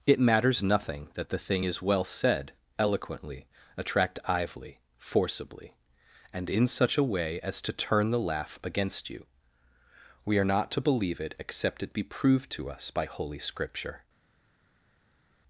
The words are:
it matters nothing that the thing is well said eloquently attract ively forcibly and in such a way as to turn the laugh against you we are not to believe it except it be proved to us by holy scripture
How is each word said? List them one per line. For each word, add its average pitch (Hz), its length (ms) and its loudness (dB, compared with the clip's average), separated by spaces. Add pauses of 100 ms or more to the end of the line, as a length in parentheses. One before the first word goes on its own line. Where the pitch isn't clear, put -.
it 135 120 6
matters 120 440 4
nothing 85 500 0
that - 160 -6
the 92 80 -2
thing 95 280 0
is 90 180 -2
well 95 240 2
said 78 480 0 (240)
eloquently 92 720 -2 (280)
attract - 500 0
ively 87 520 -4 (200)
forcibly - 760 -2 (580)
and 90 180 -4
in 110 180 4
such - 300 2
a 147 60 4
way 87 400 0
as - 180 -2
to - 120 -4
turn 107 360 2
the 120 100 0
laugh 80 440 -4
against 95 460 -2
you - 160 -12 (960)
we 107 140 2
are 98 80 4
not 98 260 2
to 139 100 0
believe 107 380 0
it 78 180 -8
except - 460 -4
it - 100 -10
be 104 100 -2
proved 131 480 2
to 71 180 -6
us - 220 -10
by 80 160 -2
holy 73 340 -8
scripture - 640 -6 (1500)